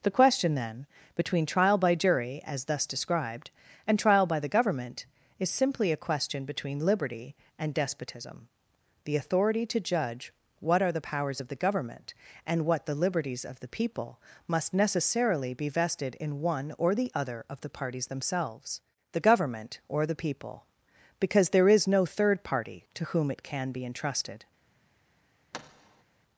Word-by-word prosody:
The 205 - +2
question, 250 - +6
then, 120 +1 -6 0.3
between 170 -1 +1
trial 185 +6 +5
by 180 -2 +4
jury, 145 -7 +1
as 140 -3 -5
thus 150 -2 0
described, 135 -4 -3 0.3
and 215 0 +3
trial 200 -3 +7
by 165 -3 0
the 145 -1 -5
government, 145 - 0 0.3
is 185 -2 0
simply 255 -5 +1
a 155 - 0
question 145 -3 -2
between 145 +1 -5
liberty 140 - -1 0.2
and 155 -2 -3
despotism. 135 -5 -5 0.6
The 150 - -2
authority 205 - +1
to 230 - 0
judge 155 - -3 0.3
what 175 +4 +3
are 185 -2 +3
the 165 -1 -4
powers 140 -2 -4
of 130 - -8
the 140 - -7
government, 180 -5 -3 0.3
and 165 -1 0
what 165 -3 +1
the 150 -2 -3
liberties 155 -7 -1
of 125 - -12
the 125 - -12
people, 230 - -5 0.3
must 165 +1 -1
necessarily 190 - +2
be 145 +3 -4
vested 145 -5 -1
in 150 -2 -6
one 155 -3 -2
or 175 +4 +3
the 250 +1 -1
other 120 -5 -4
of 140 - -11
the 150 - -8
parties 130 -1 -5
themselves 135 -1 -4 0.3
the 165 - 0
government, 130 - +3
or 150 +1 0
the 165 0 -3
people; 150 -4 -7 0.5
because 190 -2 +4
there 190 +1 +7
is 210 -3 +7
no 195 -1 +5
third 205 +1 +2
party 110 -9 -4
to 165 - -5
whom 155 -5 0
it - - -10
can 130 -2 -5
be 125 0 -7
entrusted. 125 0 -4
155 Hz, 160 wpm, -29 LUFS, 135-185 Hz, 0.6 s, trial